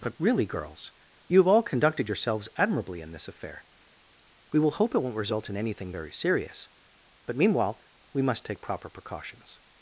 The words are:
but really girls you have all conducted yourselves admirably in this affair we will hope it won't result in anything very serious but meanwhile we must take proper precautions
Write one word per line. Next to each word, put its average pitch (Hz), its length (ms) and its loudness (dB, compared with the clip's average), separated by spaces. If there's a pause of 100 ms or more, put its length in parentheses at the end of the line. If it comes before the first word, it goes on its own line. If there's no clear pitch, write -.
but 117 180 -6
really 175 260 4
girls 78 460 -8 (360)
you 180 120 8
have 175 80 8
all 214 160 8
conducted 139 460 2
yourselves 107 480 -2
admirably 117 440 0
in 80 100 -12
this 82 160 -12
affair - 360 -14 (880)
we 156 80 4
will 151 120 4
hope 233 220 0
it - 60 2
won't 127 160 -2
result 107 340 -2
in 101 60 -4
anything 101 380 -4
very 82 220 -8
serious 143 580 -4 (560)
but 120 100 -4
meanwhile 131 460 2 (320)
we 135 80 2
must 123 240 0
take 104 160 -8
proper - 260 -6
precautions - 720 -14 (220)